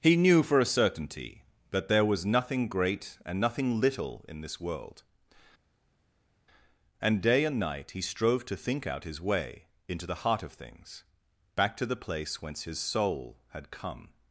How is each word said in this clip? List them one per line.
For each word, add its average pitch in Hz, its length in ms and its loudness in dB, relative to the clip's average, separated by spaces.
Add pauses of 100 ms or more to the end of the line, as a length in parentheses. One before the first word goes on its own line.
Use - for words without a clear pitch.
He 170 160 8
knew 175 240 8
for 143 180 4
a 127 60 6
certainty 76 760 0 (260)
that 95 180 -2
there 107 160 6
was 101 220 2
nothing 123 420 0
great 95 560 -2
and 95 160 -4
nothing 120 400 0
little 101 480 0
in 78 140 -10
this 78 180 -10
world: 82 440 -8 (2000)
and 110 180 2
day 120 260 4
and 143 140 -2
night 73 320 -4
he 92 100 -6
strove 120 440 0
to 95 120 -6
think 131 280 -4
out 71 180 -6
his 76 160 -10
way 87 440 -2 (240)
into 87 180 -6
the 85 240 -4
heart 110 160 0
of 73 80 -10
things, - 520 -18 (520)
back 104 220 0
to 127 80 -2
the 120 160 -4
place 78 400 -6
whence 76 220 -10
his 82 140 -8
soul 78 600 -2 (140)
had 73 200 -12
come. 82 400 -12 (180)